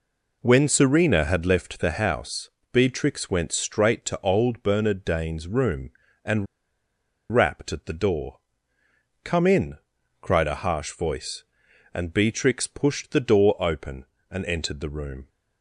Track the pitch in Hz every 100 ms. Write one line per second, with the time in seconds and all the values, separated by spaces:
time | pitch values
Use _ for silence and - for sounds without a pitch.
0 | _ _ _ _ 120 123 147 - 135 151
1 | 175 87 73 90 87 92 - - 87 82
2 | 107 67 - - - _ _ 123 127 -
3 | 147 - - 87 82 - - - 107 -
4 | - - 98 98 123 117 101 104 107 98
5 | - 82 80 80 82 117 123 71 64 _
6 | _ _ - 107 101 _ _ _ _ _
7 | _ _ - 117 87 - - 78 - 82
8 | 104 80 65 _ _ _ _ _ _ _
9 | _ _ - 175 175 190 73 71 _ _
10 | _ _ - 87 76 71 92 80 - -
11 | 85 65 - - _ _ _ _ _ -
12 | 87 104 110 - 131 - - - 143 -
13 | - - 123 104 101 - 90 78 69 65
14 | - _ _ 95 90 85 - 73 76 73
15 | 71 65 69 _ _ _